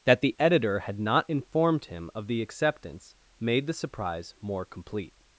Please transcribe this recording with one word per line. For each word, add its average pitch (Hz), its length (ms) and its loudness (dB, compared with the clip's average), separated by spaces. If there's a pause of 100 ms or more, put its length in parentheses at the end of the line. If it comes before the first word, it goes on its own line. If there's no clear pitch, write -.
That 123 180 6
the 139 180 2
editor 120 400 4
had 101 200 -6
not 113 320 2
informed 160 560 0
him 85 300 -10
of 107 120 -8
the 117 140 -2
acceptance 104 720 -4 (240)
made 120 280 0
the 160 60 -4
surprise 85 680 -6
more 98 240 -4
complete. 90 480 -8 (240)